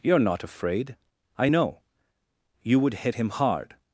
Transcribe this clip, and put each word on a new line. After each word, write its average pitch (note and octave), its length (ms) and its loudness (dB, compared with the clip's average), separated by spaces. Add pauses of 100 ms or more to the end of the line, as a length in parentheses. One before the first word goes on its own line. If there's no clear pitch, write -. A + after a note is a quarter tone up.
You're E3+ 160 4
not F#2+ 240 0
afraid, F#2+ 540 -6 (400)
I C3 120 2
know. C#3+ 320 0 (800)
You A#2+ 160 2
would C3 240 0
hit B2 140 -2
him A2+ 160 -2
hard!" G2+ 460 -2 (180)